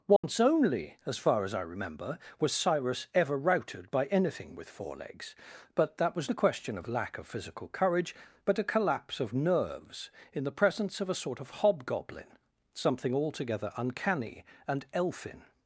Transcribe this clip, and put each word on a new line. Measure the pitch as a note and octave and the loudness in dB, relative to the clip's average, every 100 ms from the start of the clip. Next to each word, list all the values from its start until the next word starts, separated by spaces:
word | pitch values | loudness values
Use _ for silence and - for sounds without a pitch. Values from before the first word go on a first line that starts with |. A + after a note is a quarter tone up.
| - | 6
Once | G3+ F3+ - | 4 6 4
only, | B3 D#4+ A3+ A2+ D2 - | 6 6 4 4 -4 -8
as | - - | -8 0
far | E3 A2+ | 2 2
as | G2 | 0
I | G2+ | -2
remember, | E2+ F#2 F#2+ D#2 F#2 D#3+ - - | -4 -6 -6 -6 -8 -8 -12 -2
was | D3+ | 0
Cyrus | - F#3 D3+ B2+ B2+ - | 2 2 2 0 -2 0
ever | F3+ C#3+ C#3+ | 2 2 2
routed | D#3 F3+ - G2 F2+ | 2 2 0 -14 -2
by | C3 C#3+ | -2 2
anything | F#3+ F3 - E2+ | 2 2 -2 -12
with | - E2 | -12 -14
four | - D#2+ C#2 | -10 -8 -8
legs, | - - - - - - - | -12 -12 -14 -14 -20 -20 -2
but | - D#3 - | 2 2 2
that | E3+ | 0
was | F3 C#3+ | 0 -4
a | - | 2
question | F#3+ - - G2+ | 2 2 -6 -6
of | E2+ | -4
lack | A#2+ G2+ - | -4 -4 -8
of | - | -8
physical | A#2 G2 - F2+ | -8 -8 -12 -12
courage, | - F#3+ F3 E3+ - - _ - | 0 2 2 -2 -10 -20 _ 0
but | G3 | 2
a | |
collapse | G#3 A3 F#3+ C3 - - | 2 2 2 0 -4 -6
of | A#2 | -2
nerves | B2 D#3+ E3+ F#2 C2+ - - - - - | 0 2 2 0 -6 -12 -16 -16 -18 -10
in | D#3 | -6
the | C#3 | -6
presence | - G3+ - G3+ - | 2 2 2 -6 -4
of | F#3 | -4
a | F3 | -2
sort | D3+ B2 | -4 -8
of | C3 | -10
hobgoblin, | - G#3 E3+ B2+ G#2+ - D2+ - - _ _ _ | 2 4 4 -2 -4 -4 -14 -16 -20 _ _ _
something | - D#3 B2+ C3 | -2 0 0 0
altogether | C3+ D3+ - B2 G#2+ G#2+ - | 0 -2 -4 -4 -2 -4 -4
uncanny | B2 B2 G3+ F3 A#2 - - - - | -4 -2 -2 -2 -4 -10 -20 -12 -4
and | C#3 - | -4 -4
elfin. | E3+ F3+ - - - - _ | -2 -2 -4 -12 -14 -20 _